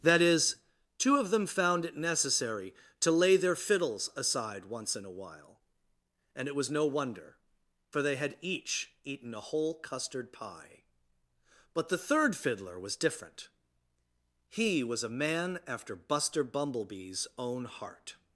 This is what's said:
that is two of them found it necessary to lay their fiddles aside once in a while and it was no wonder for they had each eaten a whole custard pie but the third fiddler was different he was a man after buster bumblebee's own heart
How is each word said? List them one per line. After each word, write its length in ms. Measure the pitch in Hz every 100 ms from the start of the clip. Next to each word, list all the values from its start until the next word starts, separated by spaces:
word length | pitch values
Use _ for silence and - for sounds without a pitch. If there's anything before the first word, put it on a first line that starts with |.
that 200 | 156 170
is 360 | 170 165 - - _ _ _ -
two 200 | 262 277
of 120 | 202
them 180 | 214 190
found 380 | - 175 175
it 100 | 165
necessary 760 | 147 165 160 139 - 120 107 95 - - _
to 100 | 165
lay 260 | 165 185 190
their 180 | 180
fiddles 540 | 170 - 196 156 101 -
aside 500 | - 120 135 110 101
once 300 | 95 113 107
in 100 | 110
a 60 | 98
while 500 | 92 92 78 73 104 _ _ _ _ _ _ _
and 120 | - 131
it 80 |
was 160 | 143 131
no 140 | 147
wonder 520 | 151 143 135 92 - _ _ _ _ _ _
for 100 | 147
they 140 | 143
had 220 | 135 143 -
each 540 | 180 180 - - - _
eaten 320 | 143 139 120
a 60 | 110
whole 340 | - 156 156
custard 580 | 156 - 131 - 131 117
pie 500 | - 107 82 - - _ _ _ _ _ _ _ _ _
but 160 | 165 160
the 80 | 175
third 380 | - 302 294
fiddler 440 | 175 143 104 95 90
was 160 | 98
different 540 | - 156 - 82 - - _ _ _ _ _ _ _ _ _ _
he 360 | - 226 165
was 200 | 117 117
a 140 | 113 123
man 420 | 151 165 180 180 -
after 280 | 120 -
buster 480 | 90 - 147 - 160
bumblebee's 840 | 135 139 147 120 101 98 92 95 - -
own 280 | 123 127
heart 500 | 120 - 98 - - - _